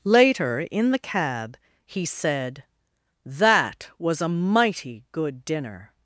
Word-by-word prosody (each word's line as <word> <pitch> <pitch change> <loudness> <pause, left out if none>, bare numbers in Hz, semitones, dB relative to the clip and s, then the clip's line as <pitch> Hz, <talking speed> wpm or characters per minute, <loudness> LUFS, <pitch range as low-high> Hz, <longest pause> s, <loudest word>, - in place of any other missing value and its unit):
Later, 230 - +5
in 225 +6 +1
the 265 - +1
cab, 130 - -4 0.3
he 190 -3 -6
said: 140 -4 -4 0.6
"That 215 +12 +3
was 165 -1 -2
a 165 - -1
mighty 175 - 0
good 145 -6 -6
dinner. 105 - -7
160 Hz, 120 wpm, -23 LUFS, 130-205 Hz, 0.6 s, Later